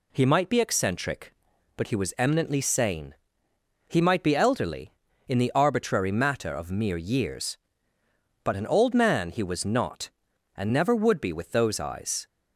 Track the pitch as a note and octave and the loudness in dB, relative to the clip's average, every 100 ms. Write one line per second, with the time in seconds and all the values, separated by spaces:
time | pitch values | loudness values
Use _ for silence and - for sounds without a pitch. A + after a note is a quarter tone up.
0 | _ - C3 E3 F3+ A#3+ A3 - A2 F2 | _ 2 4 4 2 0 2 0 0 -2
1 | - - - _ _ _ _ - A#2 G#2+ | -6 -8 -10 _ _ _ _ -8 -4 -2
2 | F#2+ - B2 D#3+ D#3 C#3+ - - A2+ E2 | -4 0 0 0 0 -2 0 0 0 -2
3 | C#2 - _ _ _ _ _ _ _ E3 | -8 -18 _ _ _ _ _ _ _ 2
4 | F3 F#3 D#3 C#3+ A3 C#4 F2+ C#2 - _ | 2 2 2 2 2 2 -2 -4 -12 _
5 | _ _ - B2 B2 C3+ C#3+ B2+ - A2+ | _ _ -2 0 2 4 2 2 0 0
6 | F#2+ G#2 C#3+ C3+ E2+ C#2+ E2+ F#2+ A2 E2+ | 0 0 0 -2 -6 -6 -4 -2 -2 -2
7 | E2+ C3 F2+ B1+ - - _ _ _ _ | -2 -2 -2 -4 -8 -10 _ _ _ _
8 | _ _ _ _ - G2 G#2+ F3 B3 A#3+ | _ _ _ _ -4 -4 0 2 4 4
9 | A3+ C3+ E2+ G2 F#2 F2+ G2 A#2+ F2+ - | 2 2 -2 -4 -4 -2 0 0 -2 -6
10 | - _ _ _ _ - G2+ C3 F3+ A#3+ | -14 _ _ _ _ -6 -2 0 2 2
11 | A3+ F3+ F#2+ D#2 - A#2 A2+ G2+ D2 A#1+ | 2 2 -2 -6 -2 2 2 0 -6 -6
12 | - - - _ _ | -8 -8 -8 _ _